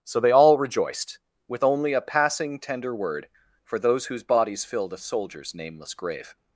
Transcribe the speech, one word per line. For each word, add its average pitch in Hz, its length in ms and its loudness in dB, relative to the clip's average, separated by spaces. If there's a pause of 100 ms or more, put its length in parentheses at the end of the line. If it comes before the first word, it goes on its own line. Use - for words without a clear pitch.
So - 160 -4
they 120 120 6
all 147 260 8
rejoiced, 110 600 -4 (280)
with 123 160 -4
only 143 300 2
a 127 80 0
passing 147 580 -2
tender 127 360 -8
word 82 320 -6 (360)
for - 160 -6
those 120 280 2
whose 120 160 -8
bodies 110 420 0
filled 98 280 -6
a 90 40 -12
soldier's 95 580 -8
nameless 80 380 -12
grave. 82 420 -10 (200)